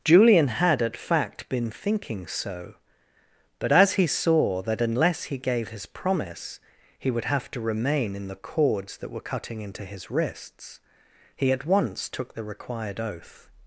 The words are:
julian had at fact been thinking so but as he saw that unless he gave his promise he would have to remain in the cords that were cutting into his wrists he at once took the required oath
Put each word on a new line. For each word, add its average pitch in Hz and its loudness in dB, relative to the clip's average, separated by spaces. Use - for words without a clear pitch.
julian 180 8
had 135 2
at 117 -2
fact - -2
been 120 -2
thinking 120 -4
so 92 -8
but 120 0
as 180 6
he 185 2
saw 127 2
that 110 0
unless 123 0
he 139 -6
gave 123 -2
his 110 -12
promise 131 -6
he 135 -2
would 117 -2
have 139 -2
to 123 -8
remain 113 0
in 98 -6
the 95 -8
cords 117 -2
that - -10
were 113 -8
cutting 113 -6
into 101 -10
his 95 -12
wrists - -6
he 131 2
at 131 -2
once 156 0
took - -8
the 113 -8
required 107 -6
oath 101 -10